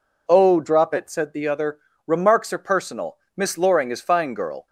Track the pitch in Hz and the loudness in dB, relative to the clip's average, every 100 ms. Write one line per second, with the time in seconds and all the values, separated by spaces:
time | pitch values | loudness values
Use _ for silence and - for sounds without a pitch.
0 | _ _ - 180 190 175 147 156 160 143 | _ _ 2 6 6 4 2 2 2 -2
1 | - - 151 151 147 147 151 147 _ _ | -6 -8 -6 -6 -6 -4 -6 -8 _ _
2 | - 165 190 226 - 175 - 185 - 117 | -4 0 4 2 0 -12 -4 -4 -4 -10
3 | 85 _ _ - 190 - 185 170 127 117 | -10 _ _ -6 -6 0 2 2 0 -6
4 | - 175 151 104 85 69 _ | -2 -2 -2 -6 -8 -8 _